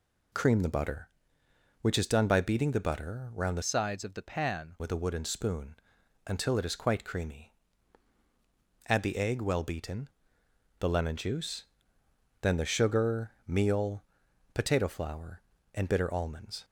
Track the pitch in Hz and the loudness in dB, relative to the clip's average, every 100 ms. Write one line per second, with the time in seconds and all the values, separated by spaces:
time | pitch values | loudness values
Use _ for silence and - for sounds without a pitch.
0 | _ _ _ - 139 110 85 71 76 69 | _ _ _ 2 4 6 4 0 -2 -6
1 | - _ _ _ _ _ _ _ 110 107 | -14 _ _ _ _ _ _ _ 0 2
2 | 98 113 104 95 90 113 147 110 87 76 | 2 4 6 4 4 0 2 0 0 -4
3 | 78 117 127 113 92 87 - 123 104 101 | -6 -8 -10 -2 0 0 0 -2 -2 -6
4 | 101 98 - - 147 87 80 90 85 87 | -8 -10 -8 -4 -2 -2 -8 -10 -4 0
5 | 90 85 78 - 110 82 71 - _ _ | 0 -2 -4 -2 -2 -2 -8 -16 _ _
6 | _ _ - 95 - 123 87 - 120 104 | _ _ -6 -2 0 0 0 -2 0 0
7 | - 92 80 69 - _ _ _ _ _ | -2 -6 -6 -10 -20 _ _ _ _ _
8 | _ _ _ _ _ _ _ _ - 110 | _ _ _ _ _ _ _ _ 2 2
9 | 101 98 104 127 101 87 82 82 - 101 | 2 0 0 0 0 0 0 -6 -6 -8
10 | 139 _ _ _ _ _ _ _ 90 85 | -8 _ _ _ _ _ _ _ 2 4
11 | 82 80 92 143 - - - _ _ _ | 2 -2 -4 -4 -6 -10 -14 _ _ _
12 | _ _ _ _ 98 87 80 - 113 110 | _ _ _ _ 0 2 0 2 4 4
13 | 113 113 113 _ - 90 101 101 104 101 | 2 0 -6 _ -2 2 4 2 0 -6
14 | _ _ _ _ _ - - 143 90 - | _ _ _ _ _ -6 0 2 2 -2
15 | 78 78 82 85 _ _ _ - 95 95 | -6 -6 -12 -14 _ _ _ -4 0 2
16 | 87 87 82 80 - - - | 2 0 -4 -6 -12 -14 -14